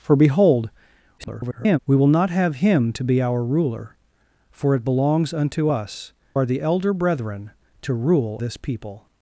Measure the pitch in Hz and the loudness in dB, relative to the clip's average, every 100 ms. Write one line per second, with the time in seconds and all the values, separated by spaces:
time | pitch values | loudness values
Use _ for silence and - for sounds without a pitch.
0 | - 143 151 147 196 123 113 _ _ _ | 2 4 4 6 4 4 -2 _ _ _
1 | _ _ - 107 123 - 220 156 - 135 | _ _ -14 -10 -10 -2 0 0 2 4
2 | 139 160 185 175 175 131 202 170 117 - | 4 4 2 0 -2 0 2 2 0 -2
3 | 127 127 123 123 120 151 151 113 117 _ | 0 0 0 -2 0 0 -2 -4 -12 _
4 | _ _ _ _ _ _ 143 135 117 127 | _ _ _ _ _ _ 0 0 0 0
5 | 143 156 160 160 147 - 151 127 101 - | 2 0 -2 -2 -4 0 -2 -2 -6 -14
6 | - _ _ 135 127 127 156 185 196 190 | -18 _ _ -2 0 0 0 0 -2 0
7 | 175 156 110 101 104 _ _ _ - 117 | -2 -2 -4 -10 -14 _ _ _ -6 -2
8 | 131 170 113 107 117 - - 113 107 101 | 2 2 0 -6 -8 -8 -8 -8 -10 -16
9 | _ _ | _ _